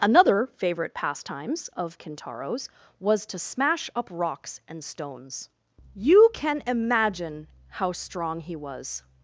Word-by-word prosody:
Another 230 - +7
favorite 175 -2 -2
pastimes 145 - -5
of 170 -1 -6
Kintaro's 160 - -8 0.3
was 215 +1 +1
to 190 - -8
smash 285 - 0
up 240 0 -3
rocks 170 -1 -5
and 160 0 -12
stones. 135 -4 -10 0.4
You 360 - +9
can 295 -5 -2
imagine 215 -10 0 0.2
how 180 - -2
strong 165 -2 -5
he 165 +1 -9
was! 135 - -8
180 Hz, 125 wpm, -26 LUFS, 155-240 Hz, 0.4 s, You